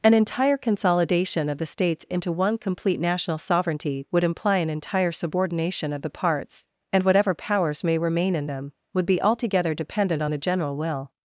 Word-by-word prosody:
An 220 +1 +8
entire 260 +6 +3
consolidation 180 - +2
of 145 -1 -4
the 165 - -2
States 170 -1 -1
into 180 0 -3
one 190 +6 +1
complete 190 -2 -2
national 175 -1 0
sovereignty 155 -5 -1
would 175 0 +3
imply 185 +4 +1
an 165 -3 0
entire 175 +4 -1
subordination 170 -2 -1
of 145 - -6
the - - -5
parts; - - -3 0.3
and 190 -1 +3
whatever 190 0 +4
powers 170 -7 -1
may 165 -1 +2
remain 170 +2 +1
in 150 -2 -3
them, 140 0 -7 0.2
would 185 -1 +1
be 185 0 +2
altogether 200 -7 +1
dependent 165 0 -1
on 150 - -1
the 150 -1 -2
general 160 -3 -1
will. 145 -4 -4
175 Hz, 180 wpm, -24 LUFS, 155-190 Hz, 0.3 s, An